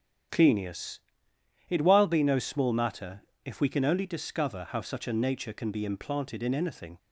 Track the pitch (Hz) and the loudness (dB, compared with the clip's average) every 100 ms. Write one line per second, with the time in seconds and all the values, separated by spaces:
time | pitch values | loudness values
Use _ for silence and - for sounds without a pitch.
0 | _ _ _ - 160 107 92 87 - - | _ _ _ 6 6 6 -2 -8 -12 -14
1 | _ _ _ _ _ _ _ 175 160 202 | _ _ _ _ _ _ _ 2 6 6
2 | 202 160 143 135 - 147 127 117 117 - | 6 4 4 2 0 -2 0 2 -2 -4
3 | 92 98 _ _ - - 139 143 135 185 | -12 -12 _ _ -14 -2 0 2 2 0
4 | 190 156 - - 143 92 87 117 - 131 | -2 -8 -6 -4 -4 -4 -6 -6 -6 -8
5 | - 113 131 135 - 101 110 104 104 101 | -2 0 0 -2 -8 -6 -4 -4 -4 -6
6 | - 143 135 107 120 139 175 - 85 87 | -4 -4 -4 -4 -2 -2 -4 -6 -14 -14
7 | _ | _